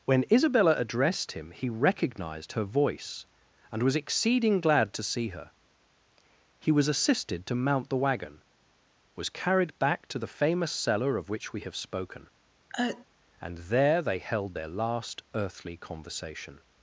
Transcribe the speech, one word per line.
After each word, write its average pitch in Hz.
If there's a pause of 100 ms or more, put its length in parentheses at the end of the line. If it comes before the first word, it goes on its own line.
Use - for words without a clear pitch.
When 131
Isabella 233
addressed 127
him, 80
he 127
recognized 113
her 110
voice, 110 (460)
and 113
was 131
exceeding 220
glad 147
to 110
see 120
her. 85 (1080)
He -
was 147
assisted 147
to 123
mount 131
the 131
wagon, 76 (720)
was 85
carried 185
back 143
to -
the 110
famous 170
cellar 117
of 85
which -
we 104
have 87
spoken, - (1160)
and 87
there 135
they 98
held 101
their 80
last 113 (120)
earthly 90
conversation. 78 (240)